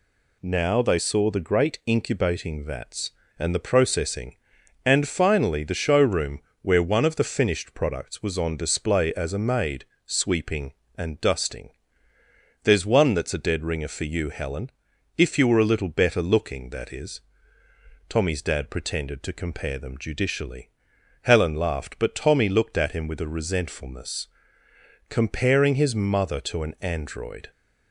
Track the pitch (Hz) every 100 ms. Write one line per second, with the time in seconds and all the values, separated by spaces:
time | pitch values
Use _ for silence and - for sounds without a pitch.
0 | _ _ _ _ 92 90 85 113 117 87
1 | - 107 104 101 82 104 156 - - 117
2 | - 104 90 87 87 78 73 65 - -
3 | - _ _ _ 85 85 - 127 127 -
4 | 71 - 62 _ _ _ _ _ 127 139
5 | 143 - 185 214 107 76 76 87 - 147
6 | 135 92 71 71 _ _ 95 90 85 107
7 | 156 156 - - 117 80 - - 80 65
8 | - - 104 90 82 76 82 - 110 101
9 | 82 - 85 98 113 123 80 67 - _
10 | - - - 87 - 78 69 _ _ -
11 | 85 76 104 92 - 53 50 _ _ _
12 | _ _ _ _ _ _ 107 104 101 127
13 | 151 92 - 85 85 80 80 80 76 -
14 | 78 82 73 - 69 71 123 _ _ _
15 | _ - 170 - 127 113 110 110 92 90
16 | 90 92 85 143 - 67 64 64 60 67
17 | 73 - _ _ _ _ _ _ - -
18 | _ 117 92 76 - 76 69 - - 85
19 | 69 69 - - 87 - 76 67 67 67
20 | 80 76 98 - 69 62 - _ _ _
21 | _ _ - 117 85 78 82 69 - -
22 | 113 - 151 147 104 98 110 92 76 85
23 | 78 78 78 80 80 92 85 - 67 64
24 | 60 - - _ _ _ _ _ - _
25 | _ - 113 - 127 135 143 135 147 110
26 | 101 98 95 69 - 85 78 - 92 82
27 | 76 - 57 50 - _ _ _ _